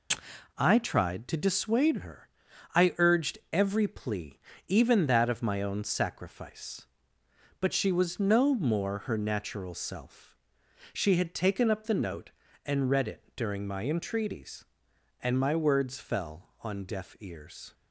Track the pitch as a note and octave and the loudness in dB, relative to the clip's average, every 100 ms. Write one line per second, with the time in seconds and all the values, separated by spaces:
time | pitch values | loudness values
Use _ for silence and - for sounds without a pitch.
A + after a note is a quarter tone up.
0 | _ - - - - - C#3 A3+ - A#2+ | _ -8 -8 -20 -20 0 4 4 4 2
1 | F2+ F#2 A#2+ D3+ F#3 - - A#3 D#4 B3 | 2 -2 -4 0 0 0 0 2 2 0
2 | F2+ D2+ - _ _ - - F3 F3+ - | -6 -14 -20 _ _ -20 -2 2 2 4
3 | F3 F3 D3+ - _ E3 G3 G#3 G#3 - | 4 4 0 -10 _ 0 0 0 -2 -2
4 | C3 G2 D2+ - - - - G3 A#3 A3+ | -4 -4 -6 -16 -20 -20 0 2 4 4
5 | C#3+ A#2+ A#2 A#2 A2+ G2+ G2+ G2+ G#2 - | 4 4 2 0 0 0 -2 -4 -4 -2
6 | F#2+ - F2+ - - - - - - _ | -4 -4 -16 -12 -16 -14 -16 -16 -20 _
7 | _ _ _ _ _ _ F#3 - G3 F3+ | _ _ _ _ _ _ -2 0 2 2
8 | F3 - G3 A3+ C#4+ B3+ C#3 G#2+ G2 G2+ | 0 0 4 4 4 2 2 2 0 -4
9 | - A2 G#2 G#2+ - G#2 F#2 F2 - F2 | -2 -2 0 -2 -4 -8 -8 -8 -10 -10
10 | C#2 - - _ _ _ _ _ - - | -12 -20 -20 _ _ _ _ _ -16 -2
11 | G#3 F3 E3 - F#3 F#3+ A#3 G#3+ - G3+ | 2 2 0 0 0 2 2 0 0 0
12 | G2+ E2+ - _ _ _ - C#3 C3 C3+ | 0 -4 -10 _ _ _ -4 0 2 2
13 | A#2 - _ - A2 G2+ G2+ G2 A#2 E3+ | 0 -8 _ -4 -4 -2 -4 -4 -2 -4
14 | - A3+ G#3+ E2 - - _ _ _ _ | -2 -4 -4 -6 -12 -18 _ _ _ _
15 | _ _ B2+ B2+ C3+ E3 D3+ C#3 C3 - | _ _ -2 0 0 2 2 2 0 -8
16 | - G#2+ D#2+ D#2+ - _ A2+ G2+ F#2+ G2 | -6 -4 -4 -12 -18 _ -8 -6 -6 -8
17 | F2+ - G2 E2 D2 - - _ _ | -8 -14 -12 -12 -14 -18 -18 _ _